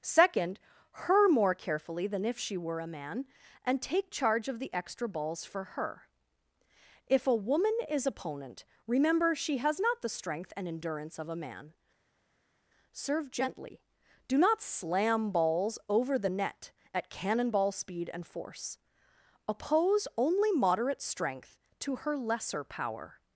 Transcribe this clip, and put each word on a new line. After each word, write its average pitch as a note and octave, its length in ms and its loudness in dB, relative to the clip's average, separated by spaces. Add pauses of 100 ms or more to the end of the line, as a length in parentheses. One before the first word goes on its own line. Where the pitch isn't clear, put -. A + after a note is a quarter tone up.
Second G#3 580 4 (340)
her G4+ 360 4
more G#3+ 240 6
carefully E3+ 520 -4
than G3+ 200 -2
if A#3+ 120 -2
she - 200 -6
were E3 240 -4
a E3 60 -8
man, D#3+ 360 -6 (420)
and C4 160 0
take - 300 -2
charge A3+ 380 0
of A#3 100 -8
the B3+ 140 -6
extra - 340 -4
balls E3 380 -4
for F#3+ 180 -6
her. - 380 -6 (1040)
If C4 200 4
a B3+ 80 6
woman D4+ 400 2 (140)
is C#4 160 0
opponent, C#3+ 600 -6 (220)
remember D#4+ 460 4
she D4 260 -2
has D4 200 0
not A#4+ 220 2
the A3+ 80 -4
strength E3 480 -6
and F#3 100 -6
endurance D#3+ 500 -6
of D#3+ 120 -6
a E3 60 -4
man. C#3+ 380 -10 (1200)
Serve C#4+ 380 -2
gently. - 520 -6 (460)
Do B3+ 80 0
not G4+ 260 4
slam G#3+ 680 0
balls F3 480 2 (100)
over B3 300 2
the G3 120 0
net F#3 440 -4 (220)
at - 160 -4
cannonball G#3 640 0
speed F3 400 -6
and E3+ 120 -10
force. - 540 -10 (720)
Oppose E4+ 580 2 (100)
only F#4+ 360 4
moderate A#3 500 2
strength - 540 -4 (240)
to C4+ 160 -2
her D4+ 200 -2
lesser A3 460 -2
power. - 560 -6 (160)